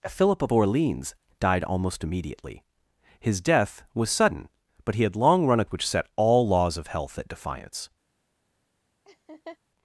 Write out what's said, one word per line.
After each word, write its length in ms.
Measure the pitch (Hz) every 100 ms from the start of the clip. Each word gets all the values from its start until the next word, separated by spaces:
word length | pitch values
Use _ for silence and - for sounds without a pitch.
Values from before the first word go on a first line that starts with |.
| 95
Philip 320 | - 190 190
of 100 | 131
Orleans 640 | 117 101 127 156 67 67 - _ _
died 240 | 95 92
almost 400 | 82 92 92 -
immediately. 600 | 80 90 78 - - - _ _ _ _ _ _
His 220 | 117 98
death 420 | 120 156 104 - -
was 160 | 117 113
sudden; 400 | - 220 - - _ _ _
but 100 | -
he 80 | 107
had 120 | 107
long 300 | 98 135 185
run 140 | 143 117
a 60 |
which 220 | 101 90 -
set 200 | 87 - -
all 300 | 110 123 113
laws 300 | 90 90 82
of 100 | 80
health 300 | 87 69 -
at 100 | -
defiance. 640 | - - 67 - - - _ _ _ _ _ _ _ _ _ _ _ _ _ _ 311 330 339 _ _